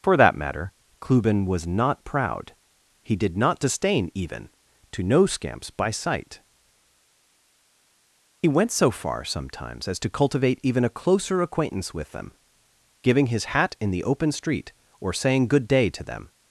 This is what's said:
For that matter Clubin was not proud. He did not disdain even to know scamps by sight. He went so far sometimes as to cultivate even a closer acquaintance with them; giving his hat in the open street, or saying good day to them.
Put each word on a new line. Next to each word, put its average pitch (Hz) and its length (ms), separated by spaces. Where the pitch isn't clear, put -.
For 190 160
that 113 180
matter 73 380
Clubin 104 460
was 90 220
not 113 360
proud. 120 500
He 113 120
did 90 220
not 135 220
disdain 139 540
even 65 360
to - 120
know 135 220
scamps - 440
by 107 220
sight. - 500
He 175 60
went 165 240
so 160 180
far 60 340
sometimes 60 640
as 95 120
to 110 100
cultivate 131 540
even 127 200
a 117 60
closer 185 520
acquaintance 156 520
with 78 180
them; 50 220
giving 131 240
his 117 180
hat 165 340
in 104 120
the 90 120
open 143 280
street, - 420
or 95 140
saying 131 340
good 131 200
day 127 240
to - 120
them. 101 280